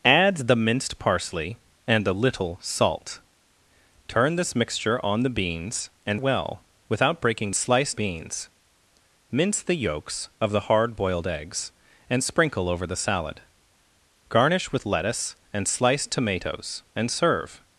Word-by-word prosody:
Add 160 +1 +7
the 130 - +7
minced 115 +3 +1
parsley 115 - -1 0.3
and 110 -4 +3
a 95 - +3
little 95 -5 -1
salt; - - -1 0.9
turn 155 +4 +3
this 180 -4 -1
mixture 115 0 +1
on 105 +3 +1
the 135 - +2
beans, 90 -8 -3 0.2
and 105 0 0
well 135 +2 -1 0.2
without - - +2
breaking 110 -3 0
sliced 125 +3 +2
beans. 90 -7 -5 0.8
Mince 175 - +2
the 180 - +1
yolks 75 - -4
of 110 -2 +1
the 105 - 0
hard 110 +1 +3
boiled 95 -4 -2
eggs - - -5 0.4
and 125 +1 +1
sprinkle 135 - +2
over 90 +1 -2
the - - -6
salad. - - -2 0.9
Garnish 155 +11 +4
with 135 -5 -2
lettuce 100 - -1 0.2
and 100 -2 -3
sliced 125 +7 +2
tomatoes, 100 - -3
and - - -1
serve. - - 0
115 Hz, 140 wpm, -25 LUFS, 100-135 Hz, 0.9 s, Add